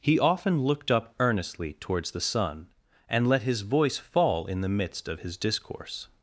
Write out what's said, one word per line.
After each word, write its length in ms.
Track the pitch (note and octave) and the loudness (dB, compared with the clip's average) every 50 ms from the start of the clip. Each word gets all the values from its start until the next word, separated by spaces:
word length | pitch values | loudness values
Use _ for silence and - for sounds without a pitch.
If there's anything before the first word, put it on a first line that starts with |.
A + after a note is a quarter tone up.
He 180 | - C#3+ D#3 - | 4 4 4 4
often 440 | C3 D#3 F3+ F3+ - G3 F3+ D3 B2+ | 4 4 2 2 0 0 2 2 2
looked 260 | C3+ D3 D3 - - | 0 0 -2 2 2
up 220 | B2 A2+ - - _ - | 2 2 2 -4 _ 0
earnestly 540 | B2+ B2 A2+ G2 E2+ - - - F2 D#2 D2+ | 2 2 2 0 -2 -4 -6 -6 -8 -8 -8
towards 380 | _ - - F#2 F2 D#2+ - | _ -4 -2 -2 -2 -2 -4
the 100 | - F2+ | -6 -4
sun, 460 | - - - A#2 G2+ D#2+ D2+ D#2 E2 - _ _ _ _ _ _ _ | -4 -2 0 0 0 0 -4 -8 -14 -16 _ _ _ _ _ _ _
and 200 | - A#2 A#2+ A#2+ | -2 0 2 4
let 160 | B2 C3 C3 G#2 | 4 2 2 2
his 180 | C3 B2 G#2+ | -2 -2 -2
voice 360 | G2+ G2+ B2+ D3+ D#3 C3 - | -2 0 2 2 2 2 0
fall 500 | - - - - F3 F3 C3 F2+ E2 E2 | -4 -12 -2 0 2 2 2 2 0 -2
in 140 | - F#2+ F#2+ | -2 -2 -2
the 80 | F#2+ F#2+ | 0 0
midst 380 | G2 G2+ F#2+ E2+ - - - | 0 0 -2 -4 -6 -10 -8
of 140 | E2 E2 D#2+ | -8 -8 -6
his 180 | - F2+ E2+ | -8 -10 -8
discourse. 720 | - - A2 - - - - - - - - - - - - _ _ | -4 -2 -2 -2 -4 -6 -10 -14 -14 -12 -14 -14 -14 -14 -18 _ _